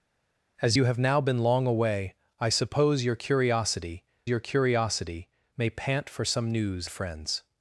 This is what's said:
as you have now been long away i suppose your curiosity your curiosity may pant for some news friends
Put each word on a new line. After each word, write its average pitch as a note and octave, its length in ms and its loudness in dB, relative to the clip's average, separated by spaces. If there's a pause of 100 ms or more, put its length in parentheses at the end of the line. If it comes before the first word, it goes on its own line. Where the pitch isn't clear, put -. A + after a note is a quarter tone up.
(640)
as B2 160 4
you C3+ 80 6
have A#2+ 160 2
now C3+ 200 4
been B2+ 200 0
long B2 260 2
away A2 480 0 (240)
i A#2 100 0
suppose C#3+ 560 2
your A#2+ 120 0
curiosity A2+ 880 -2 (240)
your A#2+ 120 0
curiosity A2+ 880 0 (260)
may A#2 140 0
pant C3+ 400 -4
for - 140 -6
some A#2 260 -2
news G2 380 -2
friends D#2+ 540 -8 (180)